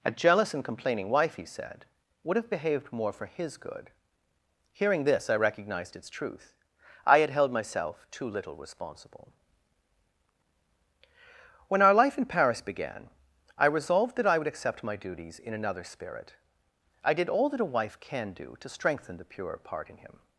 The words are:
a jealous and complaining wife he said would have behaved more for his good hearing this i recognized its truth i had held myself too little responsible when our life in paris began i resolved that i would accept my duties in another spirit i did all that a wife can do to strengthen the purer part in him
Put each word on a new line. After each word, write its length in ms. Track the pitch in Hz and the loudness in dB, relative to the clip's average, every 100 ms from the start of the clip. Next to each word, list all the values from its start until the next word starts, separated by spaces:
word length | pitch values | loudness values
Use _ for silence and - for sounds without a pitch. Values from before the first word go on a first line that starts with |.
a 80 | - | -2
jealous 440 | 117 170 185 214 | 4 6 6 2
and 80 | 143 | -4
complaining 460 | - - 131 110 95 | -6 -4 -2 -2 0
wife 260 | 135 160 | 2 2
he 100 | - | -2
said 400 | 82 - - - - _ _ _ | -12 -12 -12 -16 -20 _ _ _
would 120 | 151 | -2
have 140 | 208 233 | -2 -2
behaved 420 | 175 156 143 - | -4 -2 -2 -4
more 220 | 117 107 | -4 -4
for 140 | - 101 | -4 -12
his 280 | - 165 - | -8 -10 -8
good 340 | - - - _ _ _ _ _ _ _ _ | -12 -12 -16 _ _ _ _ _ _ _ _
hearing 320 | - 202 180 | -2 0 2
this 260 | 139 135 - | 2 2 2
i 60 | |
recognized 600 | 110 107 104 104 90 90 | 2 2 0 -8 -8 -8
its 140 | 90 - | -14 -16
truth 460 | - 139 - - _ _ _ - - - | -8 -8 -10 -20 _ _ _ -20 -4 6
i 120 | 147 | 6
had 100 | 151 | 6
held 240 | 147 139 | 4 2
myself 540 | 120 107 95 80 - - | 2 -2 -4 -4 -8 -18
too 180 | - 127 | -10 -6
little 280 | 101 90 76 | -6 -6 -12
responsible 760 | - - 85 73 - - - _ _ _ _ _ _ _ _ _ _ _ _ _ _ _ _ _ _ _ - - - _ _ | -16 -12 -12 -12 -20 -20 -20 _ _ _ _ _ _ _ _ _ _ _ _ _ _ _ _ _ _ _ -20 -20 -20 _ _
when 140 | 196 | 6
our 100 | 196 | 8
life 240 | 202 277 285 | 8 6 2
in 80 | |
paris 380 | - 175 135 113 | -2 4 4 2
began 460 | - 95 76 50 - _ _ _ _ - | -6 -6 -6 -8 -18 _ _ _ _ 2
i 80 | 147 | 4
resolved 500 | 156 143 180 240 - | 4 2 2 2 0
that 100 | 202 | 2
i 120 | 165 | 2
would 80 | 151 | 0
accept 360 | - 127 - | -4 -6 -4
my 140 | 113 104 | -8 -6
duties 420 | 95 82 82 - | -8 -8 -10 -12
in 160 | - | -8
another 300 | 107 107 90 | -4 -4 -6
spirit 500 | 87 - 90 57 - - _ _ _ _ _ _ | -10 -14 -12 -12 -14 -20 _ _ _ _ _ _
i 120 | 135 | 0
did 160 | 156 175 | 0 0
all 180 | 190 285 | 0 0
that 140 | 277 | 0
a 120 | 185 | -2
wife 220 | 120 110 - | 0 -2 -8
can 360 | - 135 107 | -10 -6 -6
do 220 | 90 65 - | -10 -14 -14
to 80 | 117 | -16
strengthen 480 | - 175 143 - 87 | -4 -2 -2 -10 -14
the 80 | |
purer 340 | 87 - 87 - | -14 -10 -10 -10
part 300 | - 80 78 | -10 -10 -10
in 80 | - | -18
him 240 | - - _ | -20 -20 _